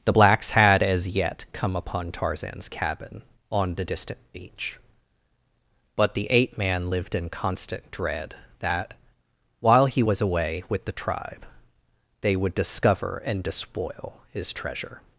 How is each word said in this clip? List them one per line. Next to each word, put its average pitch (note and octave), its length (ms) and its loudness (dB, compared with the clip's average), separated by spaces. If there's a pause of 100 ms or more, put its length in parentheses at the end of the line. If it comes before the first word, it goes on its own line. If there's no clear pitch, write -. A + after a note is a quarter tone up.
The G#2 80 4
blacks G#2 400 6
had G2+ 300 6
as F#2+ 280 0
yet F#2+ 420 -4
come F#2 240 -4
upon F2 360 -6
Tarzan's E2+ 580 -6
cabin - 520 -6 (300)
on F#2 240 0
the F#2+ 80 -4
distant - 360 -4 (120)
beach, - 480 -12 (1160)
but G#2 180 2
the G#2 160 -4
ape B2 280 2
man F#2 320 0
lived F2+ 280 -2
in E2+ 140 -4
constant - 600 -6
dread D#2 460 -4 (240)
that, F2 340 -4 (680)
while B2 280 6
he B2+ 160 0
was A2 200 2
away E2+ 460 0
with - 180 -4
the - 60 -6
tribe, - 540 -8 (800)
they G2+ 120 2
would F#2 200 0
discover F#2+ 720 2
and G2 180 -4
despoil - 760 -6 (120)
his - 180 -4
treasure. - 500 -8 (180)